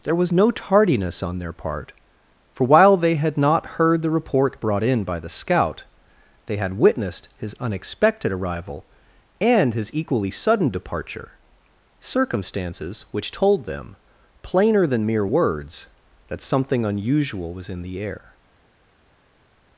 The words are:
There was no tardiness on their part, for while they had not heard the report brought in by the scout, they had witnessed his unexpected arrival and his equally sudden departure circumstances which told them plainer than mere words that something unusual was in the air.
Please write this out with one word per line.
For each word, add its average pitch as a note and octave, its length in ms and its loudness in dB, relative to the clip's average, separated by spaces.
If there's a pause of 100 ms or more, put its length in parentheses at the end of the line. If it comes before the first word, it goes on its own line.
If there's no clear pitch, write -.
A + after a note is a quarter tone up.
There D#3+ 120 0
was F3 180 0
no G3 180 6
tardiness F3 720 2
on F2+ 180 -4
their E2+ 120 -8
part, D2 400 -8 (600)
for C3 120 0
while F3+ 300 8
they E3 200 2
had D3+ 200 0
not D3 420 2
heard E3 240 4
the D#3+ 80 0
report C#3 520 0
brought G#2 240 0
in A#2+ 180 2
by F2 160 -4
the E2 100 -10
scout, A#2+ 560 -2 (600)
they G#2+ 100 -4
had F#2+ 220 -4
witnessed A2+ 580 0
his G#2 220 -10
unexpected B2 720 -2
arrival F2 560 -6 (540)
and F#3+ 340 2
his A2 200 -4
equally B2+ 360 0
sudden G3+ 400 2
departure - 640 -8 (680)
circumstances F#2+ 1080 -4
which - 220 -6
told F#3+ 340 2
them C#2+ 300 -10 (460)
plainer G3+ 440 2
than A#2+ 180 0
mere G#2+ 220 0
words F#2+ 640 -2 (400)
that F2 140 -10
something C3 420 0
unusual G#2 680 -2
was F#2 160 -12
in F2+ 140 -8
the F#2 160 -8
air. - 340 -10 (1400)